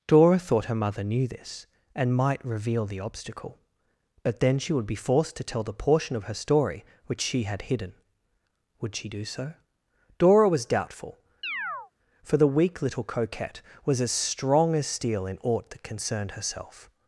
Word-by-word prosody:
Dora 165 +4 +9
thought 115 - +1
her 115 - -3
mother 105 -2 -2
knew 120 +6 0
this, 115 -1 -12 0.3
and 125 -1 +1
might 135 +2 +1
reveal 115 -1 -2
the 100 -1 -8
obstacle. 95 - -10 0.6
But - - -2
then 130 +1 +4
she 135 +5 -2
would 130 -7 0
be 110 - -5
forced 130 +9 +1
to - - -6
tell 115 -3 -4
the 110 0 -8
portion 145 +4 +2
of 110 -5 -6
her 110 - -7
story 145 +3 +1 0.2
which - - -4
she 125 -3 0
had 100 -2 -6
hidden. 100 -9 -4 0.9
Would 110 -4 -7
she 110 - -6
do 105 0 -8
so? 130 +7 -7 0.6
Dora 205 +5 +8
was 160 -10 +1
doubtful, - - -4 1.0
for 150 - +2
the 150 0 +7
weak 160 +6 +2
little 130 -2 -2
coquette 115 -1 -5 0.2
was 140 -4 +2
as 120 -3 0
strong 150 +9 +3
as 150 -3 0
steel 110 -6 -2
in 95 0 -7
aught 120 -2 -2
that - - -17
concerned 105 -2 -5
herself. - - -7
125 Hz, 175 wpm, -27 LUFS, 110-145 Hz, 1.0 s, Dora